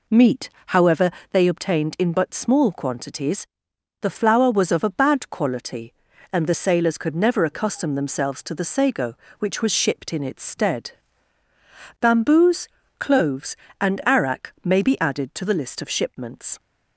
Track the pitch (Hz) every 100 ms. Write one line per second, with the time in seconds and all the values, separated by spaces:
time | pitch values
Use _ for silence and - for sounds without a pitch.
0 | _ 226 240 247 - _ - 185 175 156
1 | 180 - - 190 180 170 - 165 156 -
2 | 175 165 185 - - 277 254 - 131 123
3 | - - 143 196 - _ _ _ _ _
4 | 196 - 220 233 254 202 185 165 214 -
5 | 277 285 - - 139 123 - 120 113 _
6 | _ _ - 180 151 170 - 175 165 -
7 | 165 156 214 240 156 - 214 - 156 139
8 | 139 - 139 135 - 160 175 - 277 -
9 | 120 - - - 208 - 220 - - -
10 | - 160 135 - - - 208 127 - _
11 | _ _ _ _ _ _ _ - - _
12 | 233 233 226 320 349 339 - _ _ _
13 | - 170 160 135 - - - _ 196 196
14 | - 254 135 127 - _ 175 185 202 269
15 | 156 135 131 - 185 196 127 - 151 -
16 | 185 - 120 131 - - _ _ _